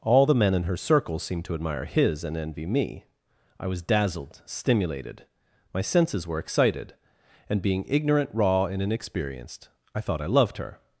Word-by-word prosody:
All 130 +5 +7
the 150 +1 +5
men 100 -5 +4
in 90 - +1
her 90 +1 -2
circle 145 - +2
seemed 85 -2 -5
to 85 - -4
admire 80 -2 -4
his 75 - +1
and 80 -1 -5
envy 80 0 -6
me. 135 +8 -2 0.5
I 95 - -6
was 90 -2 -3
dazzled, 90 -5 -1
stimulated: 90 - -2 0.5
my 95 - -2
senses 105 - +2
were 80 -2 -4
excited; - - +1 0.5
and 105 -2 0
being 95 0 0
ignorant, 145 0 +2
raw, 95 -3 +3
and 95 +2 -4
inexperienced, 70 - -5 0.2
I 105 - -3
thought 95 -7 -3
I 75 - -5
loved 120 +1 +3
her. - - -9
95 Hz, 175 wpm, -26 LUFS, 80-115 Hz, 0.5 s, All